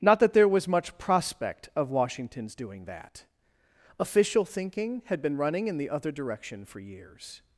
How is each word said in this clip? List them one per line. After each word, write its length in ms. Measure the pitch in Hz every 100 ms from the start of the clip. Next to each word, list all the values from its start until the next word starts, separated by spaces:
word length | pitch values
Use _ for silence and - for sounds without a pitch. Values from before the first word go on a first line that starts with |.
Not 180 | 190 214
that 140 | 226
there 140 | 220 208
was 200 | 190 180
much 300 | 175 - -
prospect 720 | - 185 - - 104 - -
of 160 | - 135
Washington's 640 | 131 123 - 120 131 107
doing 320 | - 117 98
that. 400 | 90 85 80 - _ _ _ _ _ _ _ -
Official 460 | - 208 208 226
thinking 580 | 180 - 185 208 220 247 -
had 140 | 170
been 160 | 147 143
running 300 | 147 175 220
in 100 | 160
the 120 | 139
other 240 | 147 156
direction 520 | 143 131 107 - 101
for 140 | 101 101
years. 640 | 98 95 92 90 - - _